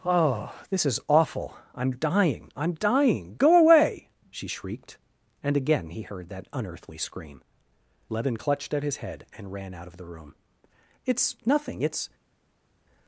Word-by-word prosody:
"Oh, 160 - +1
this 190 -2 +2
is 140 -7 +1
awful! 155 +1 +2 0.2
I'm 130 +1 -1
dying, 155 - 0
I'm 165 +5 -1
dying! 240 - +2
Go 320 +6 +7
away!" 320 -1 +6 0.2
she - - -8
shrieked, - - -8 0.5
and 145 0 0
again 135 - +1
he 110 - -8
heard 90 -5 -11
that 95 -1 -11
unearthly 90 - -8
scream. 80 -4 -8 0.7
Levin 115 +2 -2
clutched 145 +7 -2
at 145 0 -1
his 145 - -2
head - - -10
and 100 -3 -12
ran 95 -2 -9
out 90 +1 -12
of 85 - -20
the 90 -1 -13
room. 80 -4 -15 0.7
"It's 250 -1 +1
nothing, 295 +4 0
it's - - -2
135 Hz, 150 wpm, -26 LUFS, -, 0.7 s, Go